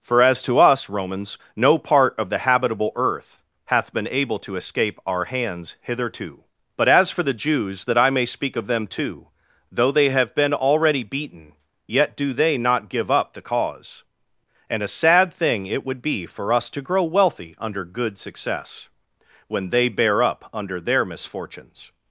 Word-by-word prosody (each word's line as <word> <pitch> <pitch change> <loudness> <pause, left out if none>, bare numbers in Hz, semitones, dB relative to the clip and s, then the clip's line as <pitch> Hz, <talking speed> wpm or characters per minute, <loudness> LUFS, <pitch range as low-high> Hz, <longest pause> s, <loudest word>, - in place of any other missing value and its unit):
For 120 0 +4
as 130 0 +4
to 125 - 0
us, 135 -5 +6
Romans, 95 0 -6 0.2
no 135 +8 +5
part 140 -4 +3
of 110 -4 -3
the - - -1
habitable 125 -4 +1
earth - - -3 0.3
hath - - 0
been - - -3
able 140 +1 -1
to 100 - -9
escape 100 +3 -2
our 90 0 -2
hands 105 -10 -5
hitherto; 120 -1 -6 0.3
but - - +3
as 185 0 +7
for 180 - -2
the 135 -6 -1
Jews, 105 - -2
that 120 - +2
I 125 +2 +6
may 130 -2 +1
speak 135 +2 -4
of 115 - -4
them 115 -1 -2
too, - - -6 0.4
though 125 +3 +2
they 145 -1 +4
have 130 -3 +1
been 145 0 +2
already 145 0 +2
beaten, 105 - -9 0.3
yet - - +1
do 140 -2 -2
they 150 +3 +2
not 125 -3 0
give - - -3
up - - +2
the - - -15
cause; - - -5 0.7
and 110 - -2
a 105 - -2
sad 175 - +5
thing 100 -8 -1
it 110 - -4
would 130 -1 -6
be 120 - -3
for 100 +6 -6
us 120 0 +1
to 140 - -6
grow 185 +7 0
wealthy 165 - +1
under 100 -4 -6
good 110 +3 -5
success, - - -8 0.6
when 95 -2 -4
they 125 +3 +3
bear 110 - +2
up - - -2
under 95 -5 -6
their - - +1
misfortunes. - - -12
125 Hz, 180 wpm, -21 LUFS, 105-140 Hz, 0.7 s, as